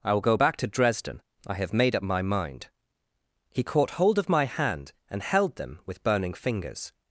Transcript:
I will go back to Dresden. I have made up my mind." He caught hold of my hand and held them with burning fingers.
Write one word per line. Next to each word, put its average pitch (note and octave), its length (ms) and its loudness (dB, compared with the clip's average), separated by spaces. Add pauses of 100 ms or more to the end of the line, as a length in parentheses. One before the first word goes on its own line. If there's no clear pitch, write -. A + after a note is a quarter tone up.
I G2+ 100 0
will G#2 80 2
go A2+ 160 4
back D3 220 4
to B2 100 -2
Dresden. A#2 540 0 (260)
I G2 80 -4
have G2 180 -4
made A#2+ 220 4
up F#2+ 80 -2
my F#2 180 0
mind." F2+ 460 -4 (800)
He B2 140 -2
caught - 280 0
hold F#3+ 260 2
of F#3 120 -2
my D3+ 160 2
hand F#2+ 460 -4 (180)
and G2+ 120 -6
held F#3+ 340 0
them C#2 300 -10
with - 160 -10
burning F#2+ 320 0
fingers. F#2+ 580 -6 (180)